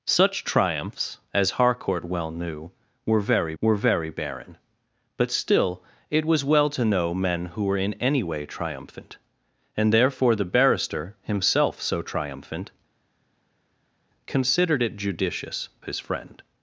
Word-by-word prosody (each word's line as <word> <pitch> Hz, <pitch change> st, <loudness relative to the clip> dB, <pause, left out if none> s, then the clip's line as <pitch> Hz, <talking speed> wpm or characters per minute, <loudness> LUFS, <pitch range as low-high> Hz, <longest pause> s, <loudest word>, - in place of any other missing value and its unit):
Such -, -, +4 dB
triumphs, -, -, -1 dB
as 100 Hz, +1 st, +1 dB
Harcourt 125 Hz, 0 st, +2 dB
well 85 Hz, -2 st, -4 dB
knew, 80 Hz, -1 st, -7 dB, 0.3 s
were 110 Hz, 0 st, +3 dB
very 85 Hz, -5 st, +1 dB
were 110 Hz, 0 st, +4 dB
very 85 Hz, -5 st, +1 dB
barren; 80 Hz, -, -7 dB, 0.6 s
but -, -, +1 dB
still 90 Hz, 0 st, +1 dB, 0.3 s
it 155 Hz, +1 st, +2 dB
was 155 Hz, -3 st, +2 dB
well 150 Hz, 0 st, +5 dB
to 135 Hz, -5 st, -1 dB
know 90 Hz, -6 st, +1 dB
men 90 Hz, -1 st, -1 dB
who 95 Hz, +5 st, -4 dB
were 100 Hz, 0 st, +1 dB
in 100 Hz, +2 st, -1 dB
any 130 Hz, 0 st, +1 dB
way 75 Hz, -3 st, -4 dB
triumphant; -, -, -9 dB, 0.6 s
and 110 Hz, 0 st, +2 dB
therefore 130 Hz, 0 st, +4 dB
the 100 Hz, -2 st, -1 dB
barrister, 105 Hz, -, +2 dB
himself 100 Hz, -4 st, +2 dB
so -, -, -1 dB
triumphant, 70 Hz, -2 st, -6 dB, 1.6 s
considered 135 Hz, +2 st, +2 dB
it 115 Hz, -2 st, -1 dB
judicious 100 Hz, -3 st, -3 dB
his -, -, -4 dB
friend. -, -, -7 dB
100 Hz, 135 wpm, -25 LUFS, 85-125 Hz, 1.6 s, well